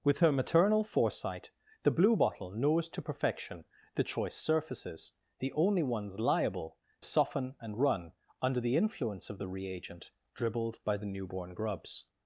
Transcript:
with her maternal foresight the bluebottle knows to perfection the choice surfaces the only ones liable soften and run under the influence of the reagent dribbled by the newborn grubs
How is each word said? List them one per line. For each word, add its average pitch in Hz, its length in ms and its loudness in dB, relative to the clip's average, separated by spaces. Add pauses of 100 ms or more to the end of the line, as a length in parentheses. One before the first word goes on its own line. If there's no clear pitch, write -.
with 143 140 4
her 165 140 6
maternal 185 520 4
foresight 107 680 0 (320)
the 143 80 6
bluebottle 143 580 4
knows 147 400 0
to - 140 -8
perfection - 640 -4 (280)
the 143 100 0
choice 101 300 -2
surfaces - 800 -2 (260)
the 131 140 -2
only 185 300 2
ones 104 360 -2
liable 110 580 0 (240)
soften 131 580 0
and 110 200 -8
run 113 340 0 (280)
under 127 200 0
the 120 160 2
influence 123 520 -2
of 98 100 -8
the 98 80 -4
reagent 92 640 -8 (240)
dribbled 117 500 -2
by 104 100 2
the 101 100 -6
newborn 92 480 -4
grubs 104 540 -4 (200)